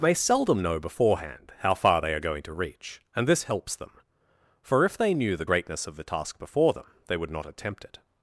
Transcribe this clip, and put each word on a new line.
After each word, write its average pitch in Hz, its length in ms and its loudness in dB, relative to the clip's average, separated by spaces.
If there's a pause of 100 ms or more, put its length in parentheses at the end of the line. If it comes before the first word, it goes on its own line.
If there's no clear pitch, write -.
May 175 140 4
seldom 196 480 2
know 82 160 0
beforehand 85 800 0
how 95 160 2
far 87 260 4
they 80 140 -2
are 78 40 -2
going 76 240 -4
to 80 100 -12
reach, - 480 -8 (140)
and 120 120 0
this 165 160 2
helps - 320 -4
them; - 160 -16 (720)
for 135 200 2
if 190 140 0
they 214 160 2
knew 113 240 0
the 78 80 -6
greatness 87 460 -2
of 76 80 -14
the 78 80 -12
task - 340 -6
before 151 340 2
them - 120 -10 (220)
they 87 100 -2
would 82 140 -4
not 78 140 -8
attempt - 380 -10
it. - 160 -20 (240)